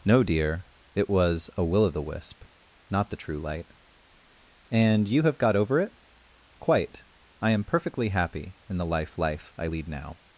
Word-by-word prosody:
'No, 120 +6 +7
dear, 80 -1 0 0.3
it 100 0 +1
was 85 -4 +2
a 90 - 0
will 95 +6 +4
o' 100 - +3
the 75 - -4
wisp, 75 0 -8 0.5
not 100 0 0
the - - -5
true 75 -6 -7
light.' 75 +2 -7 1.0
'And 110 -2 +5
you 140 +9 +3
have 155 -3 +3
got 110 - +4
over 100 0 +3
it?' - - -1 0.7
'Quite. - - +1 0.4
I 110 +1 +3
am 105 -2 +2
perfectly 125 -4 -1
happy 95 +1 -2
in 95 - -4
the 90 - -2
life 80 0 -3
life 80 -2 -3
I 85 - -3
lead 80 0 -4
now.' 70 -3 -10
95 Hz, 180 wpm, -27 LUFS, 80-105 Hz, 1.0 s, No